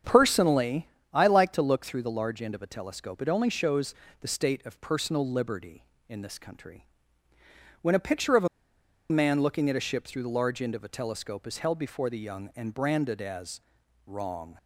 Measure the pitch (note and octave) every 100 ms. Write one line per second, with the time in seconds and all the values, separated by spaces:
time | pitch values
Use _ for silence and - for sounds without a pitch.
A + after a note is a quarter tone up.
0 | - A#3+ C#4 - F3 C#3 A#2+ C#3+ - _
1 | _ D3 G3 G3 F#3 - C#3 C3 - C3
2 | A#2 A2+ A2 A2 A2+ G2+ G2 A#2 F#2+ -
3 | G2+ F#2 C3+ G3 A#3+ - D#3+ C#3+ C3+ -
4 | - _ - - C#3+ C3+ A#2 - - D#3
5 | - D#3 C3+ B2+ A#2 G2+ E2 D#2+ _ _
6 | _ G#2+ G2+ - - - - F#2 _ _
7 | _ _ _ _ - - - - E3+ F#3
8 | - D4+ - B3 F3+ _ _ _ _ _
9 | - D#3 D3 C#3+ C#3+ D#3+ C#3+ C3+ - B2+
10 | - C3 B2 A#2+ B2 A#2+ B2 A2 G#2+ -
11 | A2+ A2 - G2+ A#2 - D#3+ D#3+ D3 -
12 | B2+ A#2 G#2+ F#2+ G2 - A2+ A2 C#3 D3+
13 | C3+ G#2+ G2 F#2 F2 - _ _ _ _
14 | - G2+ G2 F2 E2 E2